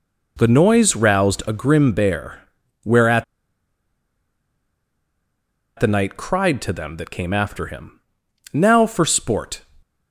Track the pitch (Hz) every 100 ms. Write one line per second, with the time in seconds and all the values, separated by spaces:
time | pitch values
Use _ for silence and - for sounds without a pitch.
0 | _ _ _ - 117 123 190 233 220 110
1 | 107 98 101 98 - 107 127 151 139 95
2 | 101 80 62 - _ _ _ _ 110 117
3 | 117 117 - _ _ _ _ _ _ _
4 | _ _ _ _ _ _ _ _ _ _
5 | _ _ _ _ _ _ _ - 113 101
6 | 98 - - 185 190 127 - 85 76 80
7 | 82 - 87 101 101 - 76 71 - _
8 | _ _ _ _ - 135 202 233 220 -
9 | 160 - - 95 - - _ - _ _
10 | _